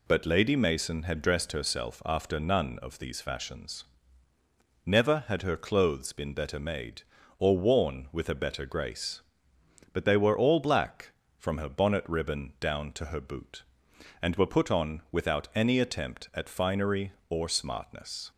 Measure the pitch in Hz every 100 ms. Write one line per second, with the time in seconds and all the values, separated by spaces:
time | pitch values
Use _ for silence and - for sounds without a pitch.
0 | _ 82 85 85 113 143 92 80 - 82
1 | 85 78 82 87 - 76 69 - 60 -
2 | - 78 - 78 80 95 69 57 65 -
3 | 64 60 - 62 - 64 50 - - _
4 | _ - _ _ _ _ _ _ - 104
5 | 120 151 120 92 92 80 - 101 87 67
6 | - - 71 71 76 73 76 76 58 -
7 | _ _ - _ 95 95 101 127 80 65
8 | 69 80 82 71 71 - 67 82 65 -
9 | - - _ _ _ _ _ _ - 92
10 | 101 104 104 101 127 165 139 131 71 -
11 | - _ _ _ - 76 73 67 101 101
12 | - 80 76 73 71 - 80 73 73 -
13 | 73 78 65 67 - - _ _ _ _
14 | - - 87 82 92 160 160 92 78 78
15 | - 85 85 76 - 110 113 127 120 -
16 | 67 58 - - - - 92 98 101 98
17 | 98 - _ 82 82 - 71 57 - -
18 | - - -